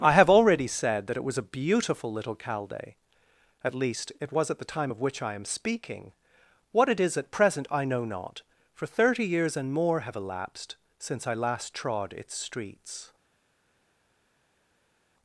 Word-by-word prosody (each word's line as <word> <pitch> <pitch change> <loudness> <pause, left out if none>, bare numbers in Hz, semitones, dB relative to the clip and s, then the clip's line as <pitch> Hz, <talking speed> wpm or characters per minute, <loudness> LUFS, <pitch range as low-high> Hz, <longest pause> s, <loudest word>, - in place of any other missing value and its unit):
"I 155 0 +9
have 185 -1 +10
already 200 - +8
said 105 -3 -1
that - - -4
it - - -4
was 135 0 -3
a 135 - -6
beautiful 160 - 0
little 110 0 -6
calde 105 -4 -8 0.7
at 125 0 -2
least 130 -3 -3
it 145 - -8
was 160 -1 +1
at - - -2
the - - -11
time 150 -5 -2
of 120 -1 -8
which 135 0 -2
I 105 -1 -4
am 100 0 -11
speaking 225 - -5 0.6
what 245 +4 +5
it 225 -5 +2
is 175 -3 +2
at - - -4
present 170 -10 +4
I 145 -1 0
know 125 -3 -1
not, 95 -5 -9 0.3
for - - -6
thirty 235 0 +3
years 165 -4 0
and 135 -2 -3
more 165 +1 +2
have 125 - -10
elapsed 95 -1 -8 0.2
since - - -7
I 115 - 0
last 120 -1 -3
trod 100 -4 -4
its - - -10
streets." - - -9
135 Hz, 175 wpm, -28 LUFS, 115-170 Hz, 0.7 s, have